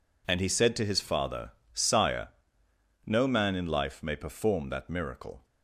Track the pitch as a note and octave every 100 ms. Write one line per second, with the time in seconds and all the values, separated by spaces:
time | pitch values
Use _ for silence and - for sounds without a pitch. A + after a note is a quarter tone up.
0 | _ _ - F2+ F#2+ - A#2 A#2 G#2 F#2+
1 | - D#2 C2+ B1 A1 _ _ - - A#2
2 | E2+ B1 G#1+ _ _ _ _ _ _ _
3 | - A2 C3+ A#2+ G2+ F#2 E2+ D2 C#2 -
4 | D#2 D2+ D#2+ - A2 F#2+ C2+ C2 - E2+
5 | D2 B1 - G1+ _ _